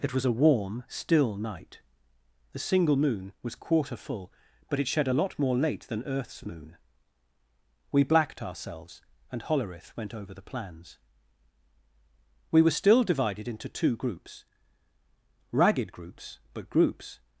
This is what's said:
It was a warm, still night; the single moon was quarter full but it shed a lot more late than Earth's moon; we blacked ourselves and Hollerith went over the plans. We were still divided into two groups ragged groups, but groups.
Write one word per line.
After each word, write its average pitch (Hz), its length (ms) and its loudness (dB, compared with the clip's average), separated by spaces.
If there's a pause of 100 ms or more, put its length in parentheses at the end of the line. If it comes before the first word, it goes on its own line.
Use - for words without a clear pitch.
It 127 140 -4
was 131 100 0
a 127 60 4
warm, 117 560 2
still 135 500 0
night; 101 440 -8 (720)
the 131 60 -8
single 170 360 4
moon 113 380 0 (100)
was 117 100 -4
quarter 156 420 0
full 104 380 -10 (340)
but 143 120 -2
it 139 80 0
shed 151 200 0
a 131 60 2
lot 160 260 0
more 131 200 2
late 135 300 -2
than 113 160 -4
Earth's 135 420 -6
moon; 82 300 -12 (1120)
we 139 140 4
blacked 156 360 0
ourselves 90 600 -12 (300)
and 120 100 -6
Hollerith 104 540 -4
went 107 180 -6
over 98 200 -10
the 98 80 -14
plans. 90 560 -10 (1500)
We 160 100 8
were 160 80 6
still 220 320 4
divided 117 460 -2
into 117 200 -8
two 131 280 0
groups - 480 -8 (1040)
ragged 143 440 2
groups, - 480 -14 (120)
but - 160 -10
groups. - 520 0 (200)